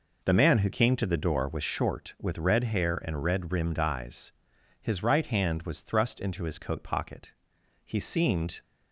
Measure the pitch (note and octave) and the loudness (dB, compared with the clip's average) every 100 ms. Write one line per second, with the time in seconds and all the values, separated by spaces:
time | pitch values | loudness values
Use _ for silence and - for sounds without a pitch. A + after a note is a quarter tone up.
0 | _ _ - F#2 D#3 B2 G2 - A#2+ B2+ | _ _ 2 4 6 4 2 2 2 4
1 | G2 E2 E2 C#2+ C#2 D2 - - A#2 C2 | 2 2 2 0 -2 -4 -4 -2 -2 -2
2 | - - G2 E2 E2+ A2+ A#2+ G#2 E2+ E2+ | -10 -6 -6 0 2 2 2 0 0 -2
3 | - D2+ D#2 F#2+ E2+ F2+ E2 E2 D#2 C2 | -4 -2 0 0 0 0 0 0 0 -2
4 | A#1+ - - _ _ _ _ _ - F#2 | -6 -10 -10 _ _ _ _ _ -4 0
5 | G#2+ D3 - G#2+ F#2 D#2+ E2+ D#2+ - A2 | 2 2 2 0 2 0 -4 -8 0 0
6 | A#2 - G2 F#2 E2 - - E2 - D#2+ | 0 -2 -4 -4 -4 -6 -6 -6 -2 -4
7 | - - - _ _ _ _ _ - G#2+ | -4 -14 -18 _ _ _ _ _ -4 -2
8 | - E3 E3 E2+ E2 - _ _ _ | 0 0 2 2 -2 -6 _ _ _